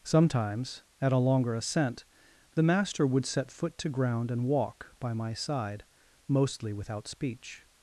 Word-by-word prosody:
Sometimes, 130 -7 +3 0.2
at 135 -1 +3
a - - +6
longer 125 -2 +4
ascent, 120 +1 0 0.5
the 160 - +5
Master 175 -2 +4
would 135 -1 +3
set 130 0 -1
foot 170 -1 -5
to 170 - -3
ground 125 -3 0
and 120 0 -1
walk 125 -6 -1
by 125 -3 -4
my 115 0 -4
side, 110 -6 -4 0.4
mostly 135 -5 +1
without 105 +1 -8
speech. 130 -4 -7
130 Hz, 155 wpm, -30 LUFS, 115-140 Hz, 0.5 s, a